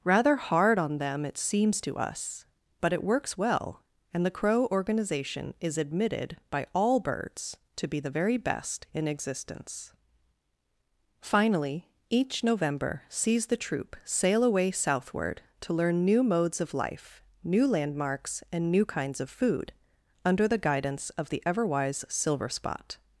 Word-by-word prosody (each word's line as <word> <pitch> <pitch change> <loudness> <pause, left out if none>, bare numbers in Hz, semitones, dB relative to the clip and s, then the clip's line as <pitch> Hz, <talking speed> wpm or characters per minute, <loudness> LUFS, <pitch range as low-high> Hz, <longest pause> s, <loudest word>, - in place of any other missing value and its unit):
Rather 230 +11 +6
hard 210 -2 +4
on 150 -3 -1
them 140 0 -3
it 140 - -8
seems 210 0 +3
to - - -5
us, - - -5 0.3
but 170 0 +2
it 175 - -1
works 245 +7 0
well - - -1 0.3
and 175 +1 +1
the 185 - +2
crow 225 +6 +3
organization 195 -7 -1
is 165 -2 -2
admitted 165 +3 -2
by 145 -1 -2
all 230 +8 +5
birds - - -5 0.2
to - - -3
be 150 - -4
the 145 -1 -4
very 175 - +1
best 240 - -3
in 155 0 -2
existence. 145 -3 -7 1.3
Finally, 175 -7 +2 0.2
each 260 +2 +1
November 155 - 0
sees 225 0 +2
the 240 +1 +1
troop 235 - -6
sail 205 +5 +3
away 190 -6 +4
southward 140 -8 -1 0.2
to - - -6
learn 170 +1 +2
new 215 +7 +6
modes 170 -7 +2
of 170 -3 -4
life, - - -5 0.2
new 205 +10 +3
landmarks 145 - -1
and 170 -1 -1
new 195 +5 +5
kinds 135 -7 -4
of 135 - -6
food, 250 - -1 0.5
under 185 +4 +5
the 230 +1 +3
guidance 140 -6 -1
of 160 -4 -6
the - - -3
everwise 140 -9 0
Silverspot. 150 -3 -2
175 Hz, 145 wpm, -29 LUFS, 145-220 Hz, 1.3 s, Rather